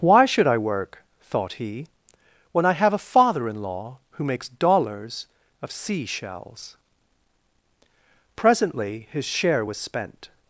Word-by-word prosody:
"Why 205 +9 +9
should 250 -6 +3
I 120 - +4
work," 105 -3 -4 0.3
thought - - -3
he, 115 +6 -9 0.7
"when 170 0 +3
I 185 - +6
have 210 +4 +4
a 210 - 0
father 240 - +4
in 105 -1 -7
law 105 +7 -9
who 155 - -7
makes 130 -2 -4
dollars 120 - 0 0.3
of - - -9
sea - - -5
shells?" - - -10 1.6
Presently 130 - +1
his 145 -3 -5
share 165 - +1
was 105 -1 -7
spent. - - -8
130 Hz, 135 wpm, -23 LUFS, -, 1.6 s, Why